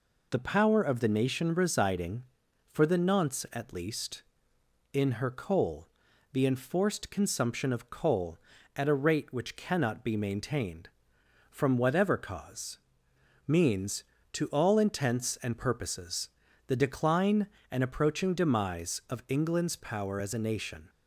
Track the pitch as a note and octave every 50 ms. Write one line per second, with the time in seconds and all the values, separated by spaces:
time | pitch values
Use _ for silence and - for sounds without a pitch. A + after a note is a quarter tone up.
0 | _ _ _ _ _ _ - B2 B2+ - - G3+ G#3+ A3 A3 G#3+ F#3+ D3 C3 A#2
1 | A#2+ A2 G#2 G#2+ A2+ C3+ - - E3+ E3 E3 F3 F#3 E3+ - - G#2 G2 F#2+ F2
2 | F2 E2+ G2+ B2 - _ _ _ _ _ _ _ _ _ _ - D3+ D#3 F3+ F3
3 | F3 F#3 G3 G3+ E3+ C3+ - - - - - A#2 A2 - - F2+ F2 G2+ - -
4 | - - - - _ _ _ _ _ _ _ _ _ _ _ _ _ _ - C#3
5 | C#3 C#3 B2 G#2+ C3+ B2 B2+ - - - G3 F3 A#2+ E2+ D#2 D2 - _ _ _
6 | _ _ _ _ _ _ - C3 C3 C3+ C3 C3 - - - F3 G3 G#3 - -
7 | - - - G3 G3+ F#3 - - B2+ A#2+ - - - C3+ B2 A2 - _ - -
8 | - E3 B2 F#2+ F2 E2+ D#2+ - _ - - - - _ _ - C#3 D3 D3 C3+
9 | C3+ D#3+ D#3+ D3 - - - B2 A#2+ - - - - - F3+ F3+ C#3 A2 G#2 -
10 | - A#2+ A2 G#2+ G#2 G2+ G2 G#2 - - D3+ D3 A#2 F#2 E2 E2 F2+ - _ _
11 | _ _ _ _ _ _ _ _ _ _ _ - D3+ C3+ C3 A#2+ B2 B2+ C3+ F3
12 | G3+ F3+ C3 - - - F#2+ D2+ - - - - - - - _ _ _ _ _
13 | _ _ _ _ _ _ _ _ _ - D3 F3 F3 C3 G#2 F#2 F#2+ G2+ - -
14 | - _ _ _ _ _ - - D#3 - - D3 D#3+ F#3 G#3+ A3 G#3+ G#3 - -
15 | C#3+ A#2+ A#2+ B2+ B2+ - - - - B2 A2+ - - C3 A2+ - A2+ - - -
16 | F2 F2 - - - - _ _ _ _ _ _ _ - C3+ A#2+ C#3 C3 - -
17 | - D#3 D#3+ F3 F#3+ G3+ G#3 G#3+ G3+ - _ _ _ _ - B2+ C3 B2+ - -
18 | D3+ D3+ D3+ - F#3+ F#3+ F3+ D#3+ F3+ D#3 B2 A2 G2+ F#2 F2 F2 E2+ - - -
19 | _ - - A2+ - - C3 C#3+ D#3+ D#3+ E3+ F3 F3 E3+ - - - - A2+ G#2
20 | G2+ G2 G2 G2 G2+ G#2 - A2+ A2 A2 A2+ G2 - - - D#2+ D#2 - _ _
21 | _